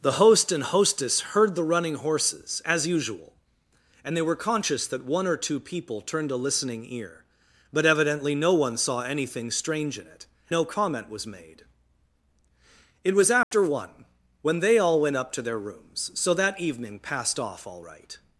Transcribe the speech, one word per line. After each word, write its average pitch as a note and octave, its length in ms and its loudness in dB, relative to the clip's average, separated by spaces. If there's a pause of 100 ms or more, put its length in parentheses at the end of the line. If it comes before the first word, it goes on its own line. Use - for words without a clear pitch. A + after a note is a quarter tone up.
The C#3 120 2
host G#3 380 8
and D3+ 120 -2
hostess D#3+ 560 0
heard G#3 340 2
the E3 100 0
running E3 300 0
horses, C#3+ 720 -2
as D#3+ 220 0
usual, A2 460 -4 (720)
and D#3 140 -4
they E3 60 0
were D#3+ 120 0
conscious G3+ 520 -2
that C3 180 -6
one F3 220 0
or E3 100 0
two D3 220 -4
people B2 420 -8
turned D#3 300 -4
a C3 60 -2
listening B2 520 -4
ear, G#2+ 340 -12 (480)
but D3+ 140 0
evidently D3+ 480 2
no D3+ 180 2
one C3+ 260 2
saw B2 240 -2
anything B2 500 -6
strange D3+ 480 -4
in - 80 -18
it, - 180 -20 (240)
no E3 140 2
comment D#3+ 460 -2
was G#2+ 180 -10
made. E2+ 360 -18 (1400)
It F#3+ 100 2
was G3+ 160 6
after A#3 320 4
one C#3 440 -2 (360)
when D#3+ 180 2
they A3 180 4
all E3 240 4
went C#3+ 160 2
up B2+ 160 -4
to C3 80 -6
their A#2 180 -4
rooms, - 540 -10
so F3+ 200 0
that F#3+ 280 0
evening A#2+ 360 -6
passed B2+ 400 -4
off G#2+ 300 -6
all F2 160 -14
right. D#2+ 380 -20 (200)